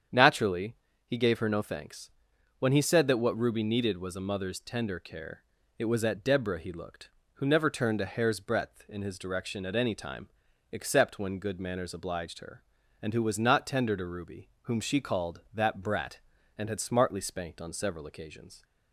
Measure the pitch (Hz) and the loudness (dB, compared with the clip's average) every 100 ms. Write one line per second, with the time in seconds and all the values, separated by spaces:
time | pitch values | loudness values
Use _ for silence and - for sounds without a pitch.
0 | _ 123 139 - 107 87 104 - _ _ | _ 8 8 8 -2 0 -6 -10 _ _
1 | _ 123 120 113 110 104 - 80 - - | _ 2 4 4 2 0 0 -8 -8 -16
2 | - _ _ _ _ _ 131 143 139 170 | -18 _ _ _ _ _ 4 4 6 4
3 | 139 123 117 107 120 110 107 117 117 90 | 6 4 2 2 0 2 2 2 2 -2
4 | 92 92 95 101 95 90 - 120 110 87 | -6 -6 -4 -2 -4 -6 -6 -4 -4 -6
5 | - 82 78 - _ _ _ _ 113 117 | -8 -12 -12 -14 _ _ _ _ 0 2
6 | 110 104 127 139 104 85 82 82 76 - | 2 0 2 2 2 -4 -6 -10 -12 -16
7 | - _ _ - 139 156 156 - 117 107 | -20 _ _ -4 2 4 4 2 2 2
8 | 98 - 117 98 98 110 73 - - 104 | -2 0 0 0 0 -2 -2 -12 -12 -8
9 | 101 92 92 92 - 101 92 107 123 98 | -8 -8 -4 -4 -4 -8 -2 0 0 -2
10 | 73 62 - _ _ _ _ 104 - 143 | -8 -10 -14 _ _ _ _ -10 2 4
11 | 123 - 95 95 101 92 92 92 87 87 | 2 0 -6 -4 -6 -4 -6 -6 -8 -8
12 | 90 85 85 - - - _ _ _ _ | -6 -6 -6 -12 -16 -18 _ _ _ _
13 | 110 117 110 104 117 139 - 135 120 98 | -2 0 0 2 2 2 2 0 0 -2
14 | 87 87 85 85 - _ - 113 - 139 | -4 -8 -10 -16 -18 _ -4 -4 0 -2
15 | - 98 85 80 _ 107 110 95 98 98 | 0 -2 -2 -6 _ 0 0 0 -4 -2
16 | 67 - _ _ _ - 101 104 - 120 | -4 -12 _ _ _ -8 -6 -6 0 4
17 | 131 95 - - 85 - 82 - 101 82 | 4 2 -6 -8 -10 -10 -10 -4 -4 -4
18 | - - 80 - - - _ _ _ | -12 -12 -14 -14 -20 -20 _ _ _